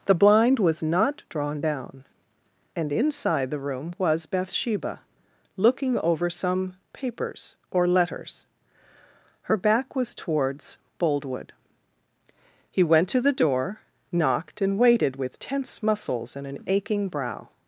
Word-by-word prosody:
The 195 - +6
blind 215 +7 +7
was 170 -7 +2
not 175 - +1
drawn 145 -1 -3
down, 135 -3 -4 0.7
and 150 -3 -2
inside 230 - +1
the 150 - -2
room 140 +5 -5
was 160 -3 +1
Bathsheba, 190 +4 -2 0.6
looking 250 +5 +3
over 170 +1 +1
some 185 +1 -2 0.2
papers 250 -4 -6
or 180 -1 +3
letters. 180 -1 0 1.0
Her 220 - +2
back 225 +8 +1
was 250 -2 -1
towards 140 -4 -2 0.2
Boldwood. 145 -5 -1 1.2
He 180 - +4
went 165 +2 +5
to 255 - +2
the 280 +3 +4
door, 160 - 0 0.3
knocked, 165 - 0
and 195 +1 +1
waited 235 - +5
with 130 -2 -5
tense 275 -4 -4
muscles 140 - -1
and 140 0 -7
an 140 0 -9
aching 200 +1 0
brow. 140 -7 -5
175 Hz, 130 wpm, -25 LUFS, 145-215 Hz, 1.2 s, blind